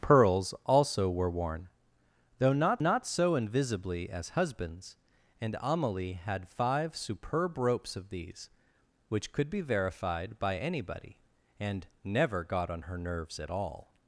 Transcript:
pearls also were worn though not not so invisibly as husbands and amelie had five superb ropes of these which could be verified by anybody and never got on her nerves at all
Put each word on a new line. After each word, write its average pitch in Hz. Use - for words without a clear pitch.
pearls 95
also 127
were 90
worn 85
though 131
not 160
not 196
so 175
invisibly 104
as 87
husbands 92
and 110
amelie 110
had 92
five 143
superb 156
ropes 123
of 95
these 90
which 107
could 147
be 202
verified 95
by 95
anybody 131
and 101
never 104
got 87
on 82
her 87
nerves 87
at 76
all 90